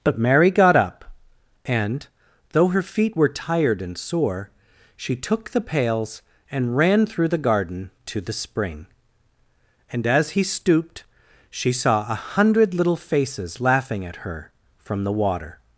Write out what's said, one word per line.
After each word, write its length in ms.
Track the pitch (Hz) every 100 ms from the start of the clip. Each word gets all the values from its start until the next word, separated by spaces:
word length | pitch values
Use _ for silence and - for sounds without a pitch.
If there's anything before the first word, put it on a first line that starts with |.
But 140 | - 113
Mary 320 | 117 139 180
got 260 | 190 185
up, 300 | 156 95 - - - - _ _ _ -
and, 400 | 117 104 135 - _ _ _ _
though 160 | 156 180
her 140 | 190
feet 360 | 180 - 220 190
were 120 | 143
tired 520 | - - 170 143 98
and 160 | 92 87
sore, 540 | - 170 131 92 101 _ _ _ _
she 200 | _ -
took 360 | 127 - 220 -
the 100 | 240
pails 600 | 226 156 120 113 110 - _ _ _
and 260 | 139 120 123
ran 280 | 170 208
through 240 | 214 - 165
the 80 | 165
garden 540 | 131 107 87 90 95 _ -
to 140 | 110
the 120 | 90
spring. 540 | - - - 95 76 90 _ _ _ _ _ _ _ _ _ _
And 160 | 120 117
as 240 | 139 156
he 120 | 202
stooped 600 | 190 - - 160 165 - _ _ _ _ _
she 220 | - 127
saw 280 | 123 139 107 107
a 60 |
hundred 600 | 110 - - 214 220 214
little 220 | 175 175 170
faces 600 | - 147 131 - 87 -
laughing 460 | 127 131 127 104
at 120 | 90 -
her 340 | 98 80 - _ _ _
from 200 | - 101
the 80 | 101
water. 480 | 104 101 90 76 - _